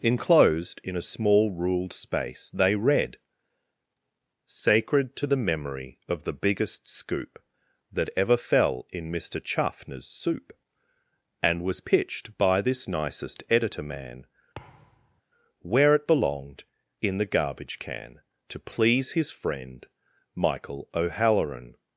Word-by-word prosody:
Enclosed 115 Hz, -, +4 dB
in 95 Hz, -, -6 dB
a 85 Hz, -, -1 dB
small 105 Hz, -1 st, +4 dB
ruled 90 Hz, 0 st, -2 dB
space -, -, -5 dB
they 95 Hz, +1 st, +3 dB
read: 120 Hz, +8 st, +2 dB, 1.3 s
Sacred 130 Hz, +5 st, +2 dB
to 145 Hz, -, -2 dB
the 140 Hz, 0 st, +2 dB
memory 70 Hz, -, -4 dB
of -, -, -4 dB
the -, -, -6 dB
biggest 100 Hz, -1 st, -1 dB
scoop, -, -, -4 dB, 0.5 s
That -, -, -1 dB
ever 95 Hz, +6 st, +4 dB
fell 65 Hz, -, +1 dB
in 85 Hz, -2 st, -7 dB
Mister 85 Hz, -1 st, -5 dB
Chaffner's -, -, -4 dB
soup, -, -, -4 dB, 0.9 s
And 85 Hz, +1 st, +3 dB
was 95 Hz, 0 st, -3 dB
pitched 110 Hz, -, 0 dB
by 95 Hz, -1 st, +4 dB
this 130 Hz, +3 st, 0 dB
nicest 75 Hz, -6 st, -4 dB
editor 115 Hz, -8 st, +2 dB
man, 65 Hz, -3 st, -11 dB, 1.3 s
Where 140 Hz, +10 st, +5 dB
it 150 Hz, 0 st, +1 dB
belonged, 70 Hz, -, 0 dB, 0.4 s
in 95 Hz, -1 st, 0 dB
the 105 Hz, -, +1 dB
garbage 70 Hz, -7 st, -2 dB
can, -, -, -10 dB, 0.3 s
To -, -, -7 dB
please 120 Hz, +4 st, +2 dB
his 160 Hz, -3 st, 0 dB
friend, 65 Hz, -, -7 dB, 0.5 s
Michael 70 Hz, 0 st, -3 dB
O'Halloran. 85 Hz, -, 0 dB
95 Hz, 120 wpm, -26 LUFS, 75-115 Hz, 1.3 s, Where